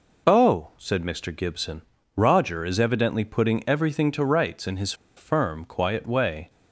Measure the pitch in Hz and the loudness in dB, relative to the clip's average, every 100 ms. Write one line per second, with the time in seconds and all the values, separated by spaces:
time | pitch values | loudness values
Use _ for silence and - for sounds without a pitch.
0 | _ _ - 214 247 92 78 _ - 95 | _ _ 4 6 6 2 -4 _ -4 -2
1 | 85 82 - 80 90 82 - 80 _ _ | -2 -6 -8 -6 -6 -6 -10 -10 _ _
2 | _ - 113 180 139 82 85 92 117 117 | _ 2 4 4 2 -6 -2 0 2 2
3 | 113 110 107 - 113 110 - 147 160 139 | 0 0 -4 0 0 0 0 0 0 0
4 | 147 143 139 156 135 - - 95 98 - | -2 0 0 0 -2 -6 -6 -4 -6 -8
5 | _ _ - 156 104 80 82 - 90 110 | _ _ -2 0 0 -4 -10 -2 -2 -2
6 | - 123 110 78 82 _ _ | -2 0 0 -2 -12 _ _